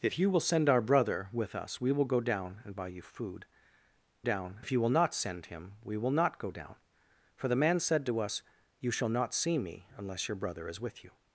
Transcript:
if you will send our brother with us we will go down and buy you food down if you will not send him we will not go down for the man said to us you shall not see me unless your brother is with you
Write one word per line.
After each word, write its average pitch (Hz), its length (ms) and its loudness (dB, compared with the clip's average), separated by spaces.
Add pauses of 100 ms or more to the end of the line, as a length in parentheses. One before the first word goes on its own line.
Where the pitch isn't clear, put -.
if - 160 0
you 190 140 4
will 185 80 6
send 160 280 4
our 127 140 8
brother 107 500 4
with 113 220 -2
us 90 260 -6
we 127 120 2
will 143 140 4
go 127 160 2
down 98 420 -2
and 98 120 -10
buy 92 120 -4
you 90 160 -10
food 92 420 -8 (760)
down 101 400 -4
if - 120 -6
you 123 80 4
will 117 100 4
not 156 240 4
send 90 320 -4
him 90 280 -12 (100)
we 107 140 -4
will 120 120 0
not 156 280 0
go 98 140 -6
down 82 240 -12 (600)
for 131 140 -4
the 120 60 4
man 160 240 4
said 151 260 0
to 117 140 0
us 104 220 -4 (380)
you 123 120 -2
shall 120 180 -2
not 120 240 0
see 165 240 0
me 90 300 -6 (100)
unless 95 320 -6
your 107 60 -4
brother 85 340 -6
is 90 100 -8
with - 240 -8
you 90 80 -20 (240)